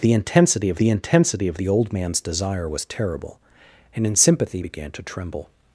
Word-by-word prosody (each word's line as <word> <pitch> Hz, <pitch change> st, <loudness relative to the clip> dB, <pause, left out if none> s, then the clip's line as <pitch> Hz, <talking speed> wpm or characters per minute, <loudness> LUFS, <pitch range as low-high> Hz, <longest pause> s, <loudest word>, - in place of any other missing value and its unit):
The 115 Hz, 0 st, +4 dB
intensity 115 Hz, -, +3 dB
of 90 Hz, -, -5 dB
the 110 Hz, 0 st, +2 dB
intensity 150 Hz, -, +1 dB
of 85 Hz, -, -6 dB
the 95 Hz, -, -6 dB
old 105 Hz, +3 st, 0 dB
man's 90 Hz, -4 st, -3 dB
desire 90 Hz, 0 st, -5 dB
was 75 Hz, -, -6 dB
terrible -, -, -8 dB, 0.6 s
and 110 Hz, -1 st, -1 dB
in 105 Hz, -, -3 dB
sympathy 125 Hz, -, +4 dB
began 80 Hz, -5 st, -11 dB
to -, -, -14 dB
tremble. 90 Hz, -4 st, -11 dB
100 Hz, 190 wpm, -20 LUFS, 90-115 Hz, 0.6 s, The